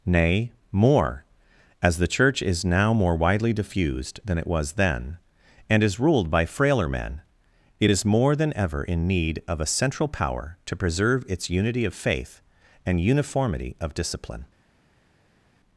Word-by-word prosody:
Nay, 90 +7 +2 0.2
more; 100 - +3 0.5
as 90 -1 +2
the 90 - +2
Church 130 - +3
is 90 -2 -1
now 95 +5 +3
more 95 -7 +2
widely 100 +8 +2
diffused 95 - -4
than 85 -2 -2
it 80 - -7
was 75 -4 -2
then, 80 -5 -1 0.5
and 110 0 +5
is 105 -2 +1
ruled 130 - +3
by 85 0 +3
frailer 135 - +1
men, 65 +4 -7 0.6
it 105 -1 +5
is 105 +1 +3
more 120 +8 +4
than 155 -1 0
ever 80 -9 -2
in 85 +2 -2
need 80 -4 -1
of 85 -3 -5
a 80 - -4
central 130 - +1
power 70 - -5
to - - -6
preserve 105 +9 0
its 90 -2 -5
unity 115 +7 0
of 100 - -3
faith 65 - -3 0.4
and 90 -2 0
uniformity 130 - 0
of - - -6
discipline. - - -7
90 Hz, 155 wpm, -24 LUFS, 80-115 Hz, 0.6 s, and